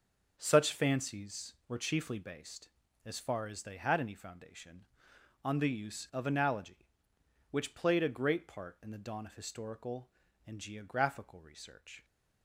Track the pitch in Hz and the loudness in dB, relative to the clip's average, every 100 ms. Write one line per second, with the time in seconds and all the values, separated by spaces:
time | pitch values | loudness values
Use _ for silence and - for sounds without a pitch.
0 | _ _ _ _ - 151 147 - 143 135 | _ _ _ _ 8 8 8 2 4 4
1 | - 101 101 - - - _ 120 - 156 | 0 -6 -8 -10 -12 -16 _ -4 0 0
2 | - 113 92 80 - - - _ _ _ | -2 -8 -8 -12 -14 -16 -18 _ _ _
3 | 110 - - 117 107 101 104 95 131 165 | -10 -6 -2 0 -2 -8 -10 -4 2 2
4 | 113 95 95 87 80 95 87 87 - _ | 2 -6 -14 -14 -16 -16 -16 -18 -20 _
5 | - - - _ 135 143 147 117 104 - | -20 -20 -20 _ 0 2 2 0 -4 -8
6 | - 131 127 139 143 113 92 - _ _ | -6 -2 2 4 4 2 -4 -18 _ _
7 | _ _ _ _ _ 143 143 - 175 175 | _ _ _ _ _ -2 -2 2 4 6
8 | 160 117 139 170 - - 90 - 110 107 | 4 2 2 2 0 -10 -10 -10 -10 -8
9 | 104 107 107 - - - 110 113 123 127 | -6 -6 -8 -10 -12 -8 -8 -6 -6 -6
10 | 127 _ _ _ - 110 104 104 98 123 | -8 _ _ _ -12 -10 -8 -10 -4 4
11 | 139 - 104 92 80 76 - 57 - - | 4 2 -14 -18 -18 -18 -18 -16 -18 -18
12 | _ _ _ _ | _ _ _ _